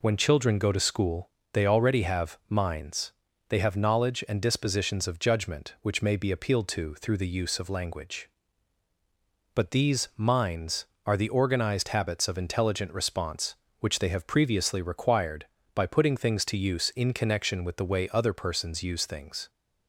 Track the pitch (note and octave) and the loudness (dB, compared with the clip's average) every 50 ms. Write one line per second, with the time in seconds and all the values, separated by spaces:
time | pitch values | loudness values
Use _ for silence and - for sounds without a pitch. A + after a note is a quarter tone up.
0 | - A2 G#2 G2+ - - D3+ D3 B2 A#2+ G#2+ G2+ G#2 G#2 F#2+ F#2+ - - - - | 2 2 2 2 4 4 4 6 6 4 2 4 4 2 2 2 0 0 2 2
1 | G2+ F2 E2 E2+ - _ _ _ _ _ - G#2 G2+ G2+ G#2 A2+ A#2 B2+ C3 B2 | 0 0 0 -4 -8 _ _ _ _ _ 0 2 4 4 4 4 4 4 2 2
2 | F#2+ F2 F#2 F2 E2+ E2+ - _ _ _ G#2+ G#2 G2 F2+ E2 D#2 D2 D2 - - | 0 0 0 -2 -2 -4 -6 _ _ _ 0 2 2 0 -2 -4 -8 -8 -6 -6
3 | - - _ _ _ _ _ _ _ _ - G2 F#2+ G#2+ F2+ G#2 G2+ G#2+ A2 A#2 | -6 -8 _ _ _ _ _ _ _ _ 0 2 2 2 2 2 2 2 4 2
4 | A#2+ B2+ B2 - - - G#2 G2+ G2 A#2 - - - G#2+ F#2 G2+ F#2+ - G2+ G2 | 2 0 -2 -4 -6 -4 -4 0 0 0 0 0 -2 -2 0 0 0 0 -2 -2
5 | - F#2+ E2+ - - A#2 A2+ A2 - - E2 C#2+ - - - _ _ G#2+ F#2+ - | -2 -4 -4 0 2 2 2 2 0 -6 -8 -8 -10 -14 -18 _ _ -4 -2 0
6 | G#2 G#2 G#2 F#2+ G2+ G2 F#2 - - - C3+ A#2 G#2 - - - E2 D#2 D2+ - | 2 2 2 2 0 -2 -2 -2 0 2 2 2 2 -2 -4 -4 -4 -6 -8 -8
7 | - - G#2+ F#2+ G2 F2+ F2 F#2 F2 E2+ - - F#2 - G2 F#2 F2+ E2+ - D2+ | -2 -2 0 0 0 -2 -2 -4 -2 -2 -4 -6 -4 -6 -4 -4 -4 -6 -8 -10
8 | D2+ F2+ - - - _ _ _ _ _ _ _ _ _ _ _ _ _ _ _ | -10 -10 -12 -12 -12 _ _ _ _ _ _ _ _ _ _ _ _ _ _ _
9 | _ _ _ _ _ _ _ _ _ _ _ A#2+ G#2+ - - C3 C#3+ D3 C#3 B2 | _ _ _ _ _ _ _ _ _ _ _ 0 0 2 2 2 2 2 2 0
10 | - - _ - G#2+ A#2 B2 B2+ A2+ F#2 E2 E2 E2 E2+ - - - _ _ _ | -2 -6 _ -2 2 2 4 4 2 0 -2 -6 -6 -6 -6 -6 -8 _ _ _
11 | _ G#2 G#2 F#2+ G#2+ A2 - B2+ C3 C3 C3 B2 A2+ G#2+ G2+ F#2 - - - G#2+ | _ 0 2 2 0 0 2 2 2 2 2 2 2 0 0 -2 -2 0 0 0
12 | G2 - F2 - - - F2+ F#2 F2+ E2 - - A2+ A2 G2+ - G2+ E2+ F2+ F#2+ | 0 0 -2 -2 -2 -2 -2 -4 -4 -2 0 2 2 2 0 -2 -4 -6 -4 -4
13 | - - - F#2+ E2+ D#2+ D2+ - - - - _ _ _ _ _ - G#2 - - | -4 -2 -2 -2 -4 -4 -4 -6 -8 -8 -8 _ _ _ _ _ -2 -2 0 0
14 | G#2 F2 F#2+ F#2 - - - D3+ D#3 B2+ A2 F#2+ - - - F#2+ F2 F2 E2+ - | 0 0 0 -2 -4 0 2 2 2 2 2 0 0 0 -2 -2 -4 -6 -6 -2
15 | - B2 A#2+ G#2+ F2+ D#2+ D#2 D2+ - _ _ _ _ _ _ - F#2+ F2+ - D#3 | 2 2 4 4 2 -2 -6 -10 -14 _ _ _ _ _ _ 0 0 2 2 2
16 | D3+ D3+ C3+ - - A#2+ A2 G2+ - - - G2+ F#2+ G2 F#2 E2 - - - - | 4 4 2 2 0 0 0 0 -2 -2 -2 0 0 0 0 0 -2 -4 -2 0
17 | B2 B2+ A#2+ - A#2 A2 G#2+ G2+ - - G#2 F#2 F2 F2+ F2 - G2 F2+ F#2+ F#2 | -2 0 0 0 0 0 0 0 0 -2 -4 -2 -4 -6 -4 -4 -2 0 2 0
18 | F#2 - - A2+ A#2 A2+ F#2 - - F2+ E2+ - - E2+ E2 - - F2+ F2 E2 | 0 0 0 2 2 2 -2 0 -4 -2 -2 -2 -4 -4 -6 -4 -4 -4 -2 -2
19 | - - E2 D2+ C#2 D#2+ - - - - _ _ _ _ _ _ _ | -4 -6 -6 -10 -10 -10 -12 -12 -12 -12 _ _ _ _ _ _ _